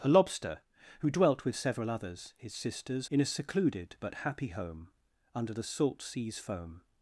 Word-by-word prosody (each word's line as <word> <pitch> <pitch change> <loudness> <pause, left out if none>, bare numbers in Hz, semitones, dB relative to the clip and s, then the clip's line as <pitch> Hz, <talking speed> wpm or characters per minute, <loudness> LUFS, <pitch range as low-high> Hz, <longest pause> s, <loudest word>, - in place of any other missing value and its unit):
A 135 - +4
Lobster, 190 +4 +6 0.4
who 150 -3 +3
dwelt 180 -7 +6
with 125 - +1
several 120 -4 0
others, 100 -6 -6
His - - -11
sisters 130 0 -3
In 145 0 +6
a - - +3
secluded 140 - 0
but - - -6
happy - - -1
home, 85 -1 -8 0.4
Under 115 -2 -3
the 115 0 -4
salt 145 -5 +1
sea's 115 -4 -5
foam. 85 -4 -7
120 Hz, 170 wpm, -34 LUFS, 100-140 Hz, 0.4 s, Lobster